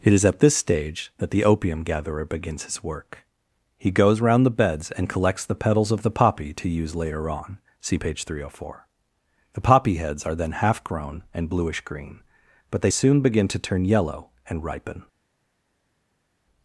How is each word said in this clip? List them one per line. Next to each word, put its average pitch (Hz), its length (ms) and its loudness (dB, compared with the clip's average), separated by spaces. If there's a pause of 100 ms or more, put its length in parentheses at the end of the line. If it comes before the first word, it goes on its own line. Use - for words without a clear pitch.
It 104 100 8
is 98 120 6
at 92 140 4
this 147 180 6
stage 78 600 -4
that 92 100 -4
the 101 140 0
opium 98 400 2
gatherer 78 420 -6
begins 80 380 -8
his - 200 -10
work; 78 360 -12 (580)
he 98 140 0
goes 104 280 6
round 120 280 4
the 120 120 0
beds 85 300 0
and 90 180 -4
collects 92 380 0
the - 160 -6
petals 107 300 2
of 107 100 0
the 117 80 0
poppy 80 460 0
to - 120 -8
use 82 280 -4
later 80 340 -6
on 78 300 -10 (220)
(see - 180 -4
page 80 240 -6
three 76 180 -8
hundred 69 160 -14
four). - 300 -14 (680)
The 107 80 -8
poppy 117 360 4
heads 76 280 -6
are 80 80 -4
then 80 200 -4
half 107 300 0
grown 76 420 -10 (100)
and 82 120 -4
bluish 85 340 -4
green, 73 400 -14 (500)
but 101 100 -4
they 104 80 2
soon 135 360 4
begin 110 260 2
to 101 100 -4
turn 92 260 -2
yellow 92 460 0 (180)
and 80 140 -8
ripen. 76 400 -10 (1600)